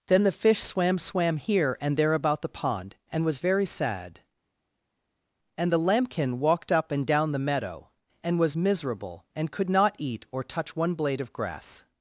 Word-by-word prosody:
Then 185 +2 +6
the 200 - +5
fish 220 +3 +4
swam 185 0 +1
swam 170 -1 0
here 150 - +1
and 145 0 -1
there 155 +1 +3
about 155 -1 +1
the - - -5
pond 95 -4 -4 0.2
and 160 0 0
was 155 -4 0
very 190 +5 +2
sad, 100 - -5 1.4
and 170 +1 0
the 165 - +4
lambkin 170 - +1
walked 165 +5 +2
up 160 -2 +2
and 140 -1 0
down 150 0 +2
the 140 - -2
meadow, 140 -3 -3 0.3
and 170 0 0
was 165 -1 +2
miserable, 130 - -2
and 155 0 -4
could 195 -2 -2
not 200 +2 +4
eat 125 -7 -6
or 130 0 -4
touch 160 +1 -6
one 165 +2 0
blade 145 -4 -1
of 130 -4 -6
grass. - - -8
160 Hz, 185 wpm, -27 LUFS, 140-180 Hz, 1.4 s, Then